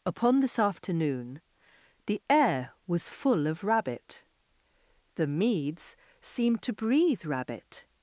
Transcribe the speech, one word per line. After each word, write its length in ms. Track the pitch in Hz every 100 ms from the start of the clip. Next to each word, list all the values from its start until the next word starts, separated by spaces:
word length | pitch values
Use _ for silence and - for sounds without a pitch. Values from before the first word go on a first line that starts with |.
Upon 360 | - - 240 269
this 180 | 262 -
afternoon 840 | 208 - - 165 151 131 123 139 _ _ _ _ _ _ -
the 160 | 202 -
air 460 | 302 247 135 127 _ -
was 220 | 175 -
full 400 | - 269 196 151
of 160 | 160
Rabbit. 580 | 196 226 135 120 - - _ _ _ _ _ _ _ _ _
The 120 | - 151
Meads 720 | 147 226 196 143 165 - - _ _
seemed 420 | - - 240 226
to 100 | -
breathe 520 | 214 220 277 349 226
Rabbit. 600 | 156 131 127 117 _ - _ _